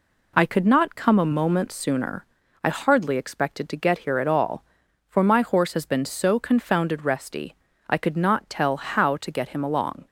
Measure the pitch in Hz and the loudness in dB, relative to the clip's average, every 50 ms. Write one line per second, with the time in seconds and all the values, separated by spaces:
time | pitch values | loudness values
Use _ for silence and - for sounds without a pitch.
0 | _ _ _ _ _ _ _ 170 170 - - 196 180 208 247 302 339 320 - - | _ _ _ _ _ _ _ 0 2 4 2 2 4 6 4 4 4 0 -4 0
1 | - 240 220 196 170 156 147 151 156 165 175 180 185 - - - - 143 135 127 | 2 4 4 4 4 2 2 0 2 2 2 0 -2 -4 -8 -6 -4 -2 -2 -2
2 | 120 - - - - _ _ _ _ _ _ _ - 160 - - - - 285 262 | -2 -4 -6 -10 -14 _ _ _ _ _ _ _ -4 -2 -2 0 2 2 2 2
3 | 175 143 135 127 - - - - 143 139 _ - 147 - - 156 - 175 175 175 | 2 -2 -4 -4 -4 -8 -4 -4 -4 -4 _ -10 -8 -8 -8 -2 0 0 0 0
4 | - 147 135 127 131 151 156 147 113 - - - _ _ _ _ _ _ _ _ | -2 -2 -2 0 0 0 2 0 0 -2 -4 -12 _ _ _ _ _ _ _ _
5 | _ _ _ 196 190 196 220 240 233 - - 180 175 - - 160 156 _ 143 131 | _ _ _ 2 4 4 4 4 2 2 2 0 0 0 -2 -6 -4 _ -2 -2
6 | 139 - - - - 185 202 240 - - 247 240 - - 196 170 165 160 160 147 | -2 -4 -6 -2 0 0 0 0 0 0 -2 -2 0 0 0 0 0 -2 -4 -2
7 | 151 147 131 - - - - - - - - _ _ _ _ _ _ - - 156 | -2 -2 -2 -2 -6 -12 -10 -10 -10 -10 -14 _ _ _ _ _ _ -4 -4 -2
8 | - 170 147 170 175 190 214 - - _ - - 151 139 135 135 - - - 220 | -2 -2 -2 0 2 2 0 0 -2 _ -4 -2 0 0 0 -2 -6 -4 0 2
9 | 180 143 139 147 - - 156 135 123 - - 147 143 143 151 143 101 - - - | 2 2 0 -2 -6 -8 -6 -6 -6 -4 -4 -6 -4 -2 -2 -2 -2 -4 -6 -12
10 | - _ | -20 _